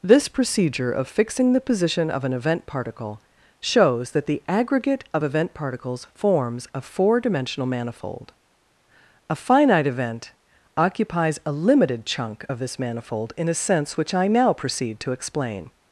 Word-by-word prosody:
This 240 +9 +7
procedure 170 - 0
of 130 +1 -2
fixing 250 - +2
the 260 - +3
position 170 - +1
of 135 -3 -3
an 130 -1 -1
event 160 +7 -1
particle 115 -5 -8 0.4
shows 120 +1 +3
that 150 - -1
the 150 -2 -2
aggregate 260 +7 +1
of 155 -1 0
event 155 +3 -1
particles 125 -3 -7
forms 125 - 0
a 135 - -5
four 200 - +2
dimensional 140 - -2
manifold. 120 -2 -7 1.0
A 155 - -2
finite 250 - +5
event 125 -3 -4 0.5
occupies 170 -3 +1
a 150 - -2
limited 150 - +3
chunk 110 -2 -5
of 135 -3 -6
this 130 -1 -6
manifold 115 -3 -6
in 170 -1 -1
a 165 - 0
sense 160 -6 0
which 160 +2 -2
I 185 0 +2
now 240 +4 +5
proceed 120 -5 -4
to 130 - -4
explain. 125 -6 -6
150 Hz, 155 wpm, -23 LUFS, 125-190 Hz, 1.0 s, This